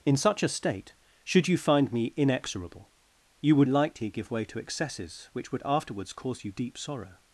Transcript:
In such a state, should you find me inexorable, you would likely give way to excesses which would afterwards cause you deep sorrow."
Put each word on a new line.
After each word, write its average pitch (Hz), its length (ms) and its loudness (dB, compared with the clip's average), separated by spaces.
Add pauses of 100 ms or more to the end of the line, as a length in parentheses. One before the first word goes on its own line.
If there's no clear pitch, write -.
In 139 120 6
such 208 260 2
a 160 60 0
state, - 460 -6 (280)
should - 240 4
you 180 100 2
find 143 360 4
me 117 240 -2
inexorable, 104 720 -2 (500)
you 151 160 6
would 139 140 6
likely 135 440 0
give 104 220 -8
way 113 140 -2
to - 140 -10
excesses - 720 -8
which - 180 -10
would - 140 -6
afterwards 120 480 -4
cause - 320 -8
you 104 60 -6
deep 117 260 -8
sorrow." 98 400 -10 (160)